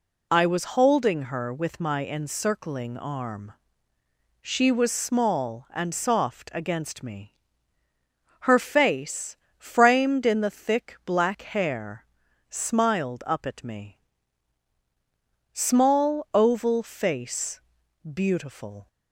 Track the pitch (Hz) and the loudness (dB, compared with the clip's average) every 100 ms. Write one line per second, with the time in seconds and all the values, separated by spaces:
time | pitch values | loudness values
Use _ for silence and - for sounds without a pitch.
0 | _ _ _ 170 175 175 - - 262 285 | _ _ _ 2 4 0 -2 4 6 6
1 | 240 160 127 131 120 127 165 - 165 143 | 2 -2 -4 -4 -6 -4 -6 -4 -4 -2
2 | 139 151 147 - 214 214 165 135 120 120 | -4 -6 -6 -4 -2 -2 -6 -8 -8 -8
3 | 143 139 120 104 101 - _ _ _ _ | -8 -6 -6 -8 -12 -18 _ _ _ _
4 | _ _ _ _ - - 262 247 240 - | _ _ _ _ -10 2 2 4 0 -2
5 | - 247 233 160 123 113 - - 175 165 | -2 0 2 0 -2 -8 -10 -6 -6 -4
6 | - 226 127 - - 165 165 170 151 - | 0 2 0 -4 -12 -8 -4 -4 -6 -10
7 | 123 101 101 _ _ _ _ _ _ _ | -10 -12 -14 _ _ _ _ _ _ _
8 | _ _ _ _ - 247 - 294 262 135 | _ _ _ _ 4 4 4 2 2 0
9 | 147 - - - _ _ - - 240 254 | -8 -12 -12 -16 _ _ -4 6 6 6
10 | 269 277 233 214 208 - - 226 - - | 2 2 2 2 -2 -4 -2 -2 -4 -14
11 | - 180 175 202 - 214 170 120 104 104 | -2 0 0 -2 -6 -2 -2 -4 -8 -14
12 | _ _ _ _ _ - - 226 226 208 | _ _ _ _ _ -10 -2 2 2 2
13 | 131 123 - 156 135 - 120 104 104 _ | -2 -6 -4 -4 -4 -8 -10 -10 -12 _
14 | _ _ _ _ _ _ _ _ _ _ | _ _ _ _ _ _ _ _ _ _
15 | _ _ _ _ _ - - 247 262 285 | _ _ _ _ _ -8 0 4 6 4
16 | 294 302 - 202 226 233 233 233 - - | 2 -2 0 4 4 4 0 -2 -4 -4
17 | 190 135 123 - - - _ _ _ _ | -2 -2 -6 -8 -8 -10 _ _ _ _
18 | 160 143 190 175 139 - 104 101 101 _ | -12 -2 0 0 -4 -14 -14 -14 -20 _
19 | _ | _